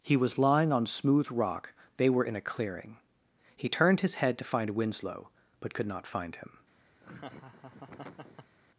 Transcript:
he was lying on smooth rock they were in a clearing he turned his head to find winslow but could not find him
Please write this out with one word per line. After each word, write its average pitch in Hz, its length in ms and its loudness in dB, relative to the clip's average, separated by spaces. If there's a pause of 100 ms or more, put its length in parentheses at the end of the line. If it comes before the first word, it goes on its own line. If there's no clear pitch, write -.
he 143 160 2
was 123 220 2
lying 147 320 4
on 120 160 2
smooth 143 420 2
rock 107 440 -2 (240)
they 131 120 4
were 123 160 4
in 117 120 -2
a 95 60 -6
clearing 107 560 -6 (580)
he - 120 -6
turned 185 320 6
his 170 160 0
head 127 220 0
to - 60 -8
find 113 260 0
winslow 101 600 -4 (300)
but - 140 -8
could 107 140 -4
not 95 180 -8
find 87 300 -6
him - 240 -18 (2250)